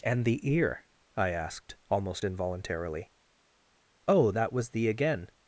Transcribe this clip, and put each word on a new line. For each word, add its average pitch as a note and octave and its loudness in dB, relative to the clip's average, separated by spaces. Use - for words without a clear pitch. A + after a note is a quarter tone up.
"And A#2 0
the A#2 2
ear?" C#3+ 2
I F#2+ 2
asked, E2 -6
almost G2 -2
involuntarily. F2+ -4
"Oh, D3+ 6
that A2 0
was A#2+ -2
the A2+ 0
again. A2 -2